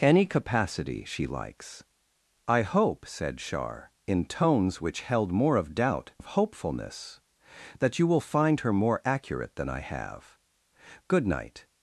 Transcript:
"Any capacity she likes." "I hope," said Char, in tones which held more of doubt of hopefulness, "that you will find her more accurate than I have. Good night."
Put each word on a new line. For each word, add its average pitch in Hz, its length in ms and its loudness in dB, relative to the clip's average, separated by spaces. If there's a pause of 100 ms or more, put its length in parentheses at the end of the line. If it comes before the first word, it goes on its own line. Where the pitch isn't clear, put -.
"Any 165 240 8
capacity 92 800 -2
she - 220 -4
likes." 62 580 -10 (640)
"I 120 140 4
hope," 143 440 0
said 69 340 -6
Char, 57 520 -6 (160)
in 90 160 2
tones 123 560 2
which 80 220 -4
held 110 280 0
more 123 280 2
of 80 160 -2
doubt 110 440 -2
of - 180 -18
hopefulness, 73 880 -4 (580)
"that 127 180 0
you 170 80 4
will 170 160 4
find 151 400 2
her 117 120 0
more 107 320 2
accurate 82 500 -4
than 67 140 -4
I 65 100 -4
have. 55 580 -10 (720)
Good 147 220 2
night." 58 360 -4 (180)